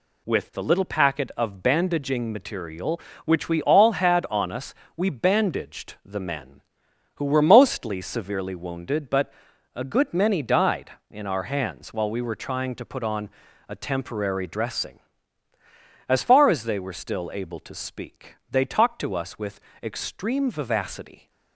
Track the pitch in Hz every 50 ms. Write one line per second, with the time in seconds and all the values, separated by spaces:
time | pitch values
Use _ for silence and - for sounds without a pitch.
0 | _ _ _ _ _ 113 113 104 - _ _ 101 95 117 170 185 185 - - 160
1 | 147 139 131 - 135 117 - - 120 107 98 95 - 123 139 160 180 180 170 156
2 | 135 131 135 120 120 113 107 104 _ - 113 95 87 80 80 82 92 135 165 -
3 | - - - - - - 160 151 - - 165 160 - 139 160 190 214 226 196 165
4 | 185 180 175 175 - - 107 104 92 87 95 123 - - - _ - _ _ -
5 | 185 190 147 113 - 185 196 214 220 190 139 92 73 - - - - - - _
6 | _ - 98 101 95 90 82 76 67 65 69 - _ _ _ _ _ _ _ _
7 | _ _ _ - 143 143 143 151 147 160 196 247 285 - - - - 113 101 92
8 | 90 - - 120 98 92 101 95 95 95 95 85 87 87 85 85 87 90 139 160
9 | 147 - 139 139 143 - _ - _ _ _ _ _ _ _ - 131 135 - 240
10 | 294 - - 175 196 220 214 160 127 104 120 151 190 170 107 69 - - - _
11 | _ _ - 107 101 101 95 95 92 123 135 143 127 95 73 64 - - - 110
12 | 107 104 110 120 120 120 110 - - - 131 127 131 131 123 - 117 _ - 127
13 | 117 110 107 107 104 98 _ - - - _ _ _ - 104 - - - 139 135
14 | 131 - 123 107 104 98 95 95 92 85 - 104 113 117 - - - 73 65 -
15 | _ _ _ _ _ _ _ _ _ _ _ _ _ _ _ _ _ - - _
16 | _ - 131 127 - - 247 285 294 247 170 123 110 113 104 101 92 95 90 -
17 | - - 107 92 87 80 82 101 95 82 82 82 _ - 80 - - - _ -
18 | 90 - _ _ - - - _ _ _ - 131 135 - - - 226 240 - -
19 | - 120 95 87 82 - - - 104 101 - - _ - _ - - 113 - -
20 | - - - - 185 226 254 277 277 254 170 151 135 110 117 104 95 - - -
21 | - - - - _ _ _ _ _ _ _